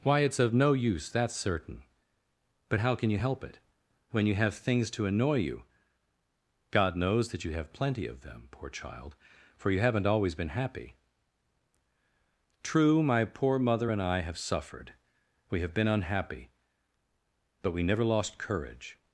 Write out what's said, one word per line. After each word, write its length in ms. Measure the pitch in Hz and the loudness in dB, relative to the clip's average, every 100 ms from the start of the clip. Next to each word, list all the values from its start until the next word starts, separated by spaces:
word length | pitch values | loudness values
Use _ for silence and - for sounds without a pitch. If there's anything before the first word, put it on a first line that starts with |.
"Why, 180 | 135 143 | 2 2
it's 180 | 143 - | 2 2
of 120 | 120 | 2
no 220 | 117 143 | 4 4
use, 380 | 135 120 85 - | 4 2 -2 -2
that's 240 | 117 117 | -2 -2
certain; 480 | - 101 82 - 58 - _ _ _ _ _ _ _ _ | -2 -2 -2 -6 -16 -16 _ _ _ _ _ _ _ _
but 120 | 107 | 0
how 160 | 120 | 0
can 140 | 120 110 | 0 0
you 80 | 104 | 0
help 280 | 127 131 | -2 -4
it, 160 | 65 - _ _ _ _ _ | -8 -16 _ _ _ _ _
when 160 | 113 104 | 0 2
you 80 | 98 | 2
have 180 | 110 | 0
things 380 | - - 123 110 | 0 0 0 0
to 160 | - 101 | -2 0
annoy 320 | 101 135 143 | 2 2 0
you? 240 | 76 58 - _ _ _ _ _ _ _ _ _ _ | -2 -6 -14 _ _ _ _ _ _ _ _ _ _
God 260 | 107 95 87 | 2 2 2
knows 340 | 90 113 113 | 2 2 0
that 140 | 87 | -6
you 80 | 85 | -6
have 200 | 80 76 | -6 -8
plenty 320 | - 139 123 64 | -6 -4 -4 -8
of 160 | 60 | -10
them, 260 | - 58 58 | -16 -18 -20
poor 180 | - 69 | -16 -14
child; 460 | - 65 60 65 - _ - - _ | -12 -14 -14 -16 -18 _ -20 -20 _
for 160 | 101 | 0
you 80 | 95 | 2
haven't 260 | 120 110 98 | 2 2 2
always 300 | 110 95 80 | 2 0 -2
been 140 | 82 | -6
happy!" 480 | 92 131 - 60 - _ _ _ _ _ _ _ _ _ _ _ _ _ _ _ _ | -4 -6 -8 -16 -20 _ _ _ _ _ _ _ _ _ _ _ _ _ _ _ _
"True, 400 | - 165 151 156 | 0 4 6 4
my 240 | 151 120 110 | 4 4 2
poor 320 | - 135 131 | 0 0 2
mother 340 | 123 113 117 | 2 2 0
and 120 | 104 | 0
I 180 | 92 92 | 0 0
have 180 | 85 82 | -2 -8
suffered. 580 | - 80 - - - - _ _ _ _ _ | -4 -4 -4 -18 -18 -20 _ _ _ _ _
We 120 | 92 | -4
have 120 | 87 | -2
been 140 | 87 107 | 0 2
unhappy, 640 | 107 87 98 87 65 62 _ _ _ _ _ _ _ _ _ _ _ | 0 0 -4 -4 -12 -16 _ _ _ _ _ _ _ _ _ _ _
but 80 | 95 | -4
we 100 | 85 | 0
never 220 | 87 107 | 0 2
lost 340 | 113 110 104 - | 2 0 -2 -10
courage." 600 | - 95 64 60 - - _ | -6 -4 -6 -14 -20 -20 _